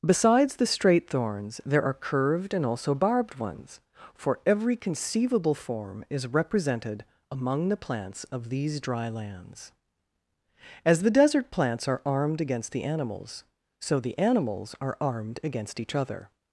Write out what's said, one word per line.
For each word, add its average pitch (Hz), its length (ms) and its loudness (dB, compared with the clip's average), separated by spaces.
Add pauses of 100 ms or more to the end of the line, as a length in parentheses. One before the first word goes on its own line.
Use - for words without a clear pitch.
Besides 233 520 6
the 254 100 2
straight 180 420 4
thorns 107 560 -4
there 147 200 2
are 135 100 0
curved 151 600 0
and 170 100 0
also 120 300 0
barbed 220 400 0
ones, 98 460 -10 (340)
for - 320 -2
every 220 280 2
conceivable 220 800 0
form 107 560 -6
is 131 160 -4
represented 123 800 -2 (240)
among 139 400 -2
the 208 80 0
plants 101 480 -8
of 117 240 -8
these 143 320 -4
dry 117 280 -4
lands. 104 640 -12 (1080)
As 165 200 4
the 220 80 4
desert 285 400 6
plants 120 360 0
are 131 160 0
armed 147 380 0
against 131 300 -2
the 123 120 -4
animals, 120 600 -6 (380)
so 143 180 0
the 120 180 -4
animals 135 640 0
are 135 200 -4
armed 117 420 -4
against 131 380 -6
each 160 160 -6
other. 104 340 -4 (220)